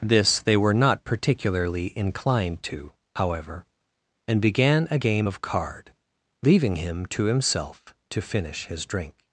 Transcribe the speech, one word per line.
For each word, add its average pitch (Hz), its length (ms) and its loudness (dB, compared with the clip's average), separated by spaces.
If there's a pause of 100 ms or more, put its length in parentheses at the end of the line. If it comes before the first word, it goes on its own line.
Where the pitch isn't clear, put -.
This 107 380 4
they 110 180 2
were 104 160 4
not 123 300 2
particularly 90 920 -2
inclined 98 680 -2
to, 76 280 -10 (240)
however, 87 500 -4 (640)
and 110 120 2
began 131 500 4
a 151 80 0
game 107 320 0
of 98 140 -6
card, - 520 -6 (500)
leaving 131 360 4
him 87 300 -6
to - 180 -2
himself 110 680 -4 (160)
to - 100 -4
finish 85 460 -6
his 80 200 -10
drink. 87 280 -8 (180)